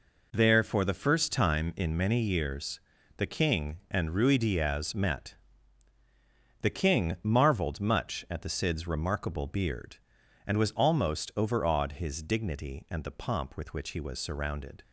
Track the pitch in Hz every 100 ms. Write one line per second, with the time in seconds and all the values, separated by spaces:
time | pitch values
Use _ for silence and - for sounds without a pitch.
0 | _ _ _ 101 113 113 107 107 95 92
1 | 143 160 - - 92 76 82 85 85 82
2 | 95 120 110 90 71 69 - - _ _
3 | _ - 98 - 156 98 73 82 _ 95
4 | 80 87 131 139 113 90 76 71 73 -
5 | 95 69 - - _ _ _ _ _ _
6 | _ _ _ _ _ _ 107 - 190 156
7 | 85 90 107 117 151 113 73 - 101 104
8 | - - - 85 - - 92 80 82 78
9 | 82 104 92 82 71 98 87 62 - -
10 | _ _ _ _ - 107 110 - 135 165
11 | 85 78 - - 107 117 82 76 73 73
12 | 85 73 78 113 110 71 71 67 - 82
13 | 69 - - 101 65 - 76 76 - 85
14 | 71 65 - 73 73 73 67 - -